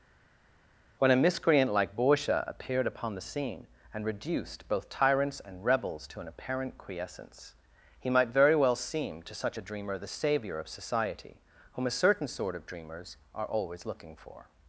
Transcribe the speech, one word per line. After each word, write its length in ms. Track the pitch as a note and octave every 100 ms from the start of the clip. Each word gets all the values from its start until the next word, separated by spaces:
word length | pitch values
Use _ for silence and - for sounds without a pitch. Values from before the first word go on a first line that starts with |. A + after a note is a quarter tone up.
| _ _ _ _ _ _ _ _ _ _
When 140 | C3+
a 40 | B2+
miscreant 560 | D#3+ F3 - D3 C3
like 220 | G#2 F#2+
Borgia 480 | G#2 B2+ C#3+ - E2+ -
appeared 360 | - - C3
upon 300 | A#2 - A2+
the 60 | G2
scene 480 | - C#3+ C3+ E2 - - -
and 100 | A2
reduced 640 | G#2+ G#2 D3+ D#3+ E2+ - -
both 220 | G2+ -
tyrants 500 | - C3+ C#3 C#3+ C#3+
and 260 | G2+ F#2
rebels 440 | G#2 C3 G2+ D#2 -
to 140 | G#2
an 80 | E2
apparent 500 | - - C3 C3 -
quiescence, 760 | - F2 F2+ - G#1 - - _ _ _ - -
he 80 | B2+
might 200 | B2+ A#2+
very 260 | B2+ D3
well 200 | D#3+ C3
seem 460 | A#2+ - - A#2+ D#2+
to 100 | -
such 240 | - A#2+ A2+
a 40 |
dreamer 380 | F#2+ G#2 G2+ F#2+
the 80 | G2
savior 500 | - D3+ D3 G#2+ D#2+
of 120 | D#2+
society 720 | - - A#2 G#2+ E2+ - - _ - -
whom 120 | -
a 60 | B2+
certain 380 | - F#3 G3+ C#3+
sort 260 | - G2+
of 100 | F2
dreamers 520 | - F2 D#2+ E2 F2 - -
are 120 | - G#2+
always 380 | A2 F2+ F2
looking 300 | A2+ - D#2+
for. 320 | D#2+ - B1 - _